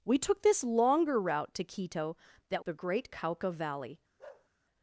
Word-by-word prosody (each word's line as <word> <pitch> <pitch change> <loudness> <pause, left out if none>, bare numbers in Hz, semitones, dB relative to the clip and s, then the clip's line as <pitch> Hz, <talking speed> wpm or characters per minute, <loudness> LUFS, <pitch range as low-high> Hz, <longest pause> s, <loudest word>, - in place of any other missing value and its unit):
We 245 +6 +4
took 400 +7 +1
this 420 -7 +5
longer 250 +3 +4
route 160 -5 -2
to 190 - -4
Quito 170 -3 -6 0.3
that 185 -2 -3
the 175 - -4
great 180 - -3
Cauca 170 +3 -3
valley. 150 -2 -6
185 Hz, 150 wpm, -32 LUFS, 165-250 Hz, 0.3 s, this